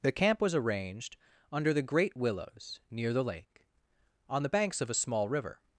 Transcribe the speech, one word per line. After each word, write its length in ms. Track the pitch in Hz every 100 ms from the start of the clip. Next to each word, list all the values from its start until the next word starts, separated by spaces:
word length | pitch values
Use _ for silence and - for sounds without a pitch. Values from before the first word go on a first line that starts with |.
The 100 | 139
camp 300 | - 196 220
was 140 | 202
arranged 600 | 165 117 101 95 101 - - _ _ _
under 220 | 147 156
the 100 | 147
great 320 | 131 139 - 127
willows 640 | 120 98 - - - - _
near 240 | 113 117
the 100 | 120
lake, 440 | 123 - - - _ _ _ _ _ _ -
on 140 | 139
the 80 | 143
banks 320 | 202 208 -
of 80 | 120
a 60 |
small 340 | 113 - 110 104
river. 320 | 143 104 - _